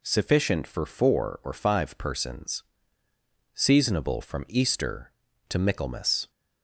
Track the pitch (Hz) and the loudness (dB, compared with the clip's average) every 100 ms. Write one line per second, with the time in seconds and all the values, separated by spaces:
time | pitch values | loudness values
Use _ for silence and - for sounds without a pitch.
0 | - 107 - 147 - 85 - - 78 - | 0 -2 4 2 4 0 -2 -6 -6 2
1 | 131 82 52 50 - - 104 104 76 - | 2 4 -2 -6 -10 -2 0 2 -2 -6
2 | 71 65 65 62 - - _ _ _ _ | -6 -4 -6 -8 -10 -10 _ _ _ _
3 | _ _ _ _ _ - - 143 - 87 | _ _ _ _ _ -2 4 6 4 0
4 | 65 57 - 73 67 120 127 - 65 52 | 0 -4 -4 -8 -2 0 0 -2 -4 -6
5 | - _ _ _ _ 90 95 - 67 58 | -14 _ _ _ _ 0 0 0 -4 -4
6 | - - - _ _ _ | -4 -4 -6 _ _ _